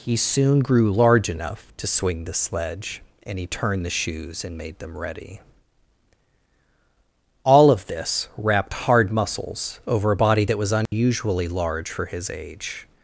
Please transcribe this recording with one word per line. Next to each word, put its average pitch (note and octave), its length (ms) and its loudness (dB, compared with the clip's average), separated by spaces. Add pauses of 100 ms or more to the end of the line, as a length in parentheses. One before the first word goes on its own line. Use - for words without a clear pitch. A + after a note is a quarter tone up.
He A#2+ 120 0
soon C#3 460 2
grew A#2+ 300 4
large A#2 380 4
enough E2 480 -8
to - 80 -8
swing E2+ 380 -2
the E2 100 -8
sledge, E2+ 680 -6 (180)
and G2 160 -8
he F2+ 80 -6
turned G2 400 -2
the F2 60 -4
shoes D#2+ 520 -6
and E2 140 -10
made D#2+ 220 -10
them E2 180 -12
ready. E2 440 -10 (2000)
All C#3+ 240 8
of A2 160 2
this - 500 -6
wrapped G#2+ 380 0
hard A#2 380 4
muscles - 760 -6
over G#2+ 260 0
a G#2 40 4
body G#2+ 300 4
that G#2 120 0
was G#2 140 -2
unusually A2 760 0
large E2 440 -4
for - 160 -4
his F2+ 240 -8
age. - 580 -12 (160)